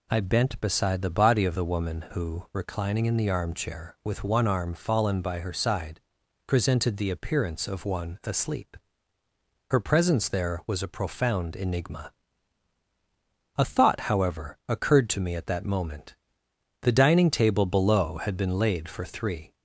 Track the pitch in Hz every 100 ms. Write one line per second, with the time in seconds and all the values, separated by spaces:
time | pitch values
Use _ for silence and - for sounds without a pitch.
0 | _ 113 95 113 127 - 101 - 98 95
1 | 92 85 107 110 92 90 85 87 85 82
2 | - 92 82 82 - 98 - - 98 107
3 | 117 117 104 92 85 85 - 87 82 -
4 | 107 98 101 113 113 95 87 85 - 110
5 | 107 95 90 87 87 85 123 98 82 82
6 | _ _ _ _ - 131 135 127 120 104
7 | 101 90 - 151 95 80 - 95 101 90
8 | 85 87 - - - 67 - - _ _
9 | _ _ _ _ _ _ _ 127 - 156
10 | 175 131 - 98 87 85 - 95 95 -
11 | 95 - 123 98 85 - 92 87 85 -
12 | - _ _ _ _ _ _ _ _ _
13 | _ _ _ _ _ - 135 - 254 -
14 | - 101 92 82 76 - - 117 - 143
15 | 117 - 90 85 - 87 98 98 85 73
16 | - _ _ _ _ _ _ _ 123 117
17 | 139 170 175 - 110 101 95 98 95 107
18 | - 90 - 92 95 92 110 87 78 -
19 | 90 - 110 80 - _